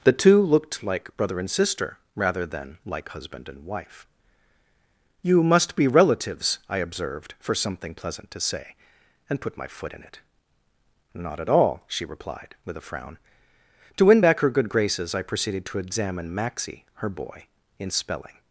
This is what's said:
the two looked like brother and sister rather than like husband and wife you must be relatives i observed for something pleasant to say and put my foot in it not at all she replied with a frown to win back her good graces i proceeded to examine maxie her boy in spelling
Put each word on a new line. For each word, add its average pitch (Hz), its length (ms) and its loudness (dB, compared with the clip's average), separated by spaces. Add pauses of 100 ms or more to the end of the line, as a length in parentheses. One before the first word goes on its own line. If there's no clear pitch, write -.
the 131 100 6
two 196 280 8
looked 156 420 0
like 95 320 -6
brother 95 240 -2
and 92 100 -4
sister - 500 -2 (160)
rather 92 320 0
than 76 380 -10
like 78 240 -8
husband 67 380 -14
and 69 180 -16
wife 92 420 -12 (1120)
you 175 220 6
must 165 320 4
be 147 120 4
relatives 127 720 4 (100)
i 98 120 -4
observed 82 600 -6
for - 140 -4
something 92 400 -4
pleasant - 380 -10
to - 80 -14
say - 380 -8 (520)
and 143 100 -4
put - 200 -8
my 65 80 -10
foot - 260 -10
in - 80 -18
it - 200 -20 (920)
not 82 260 -8
at 80 100 -4
all 127 360 2
she - 200 -8
replied - 500 -12 (100)
with 80 120 -8
a 80 100 -14
frown 69 320 -12 (800)
to 196 80 6
win 214 160 10
back 165 220 4
her 139 100 2
good 120 180 0
graces 98 460 -2
i 92 80 -2
proceeded 95 420 -4
to - 140 -6
examine 92 560 -6
maxie - 500 -6 (120)
her 110 120 -4
boy - 380 -10 (320)
in 95 100 -8
spelling - 480 -8 (140)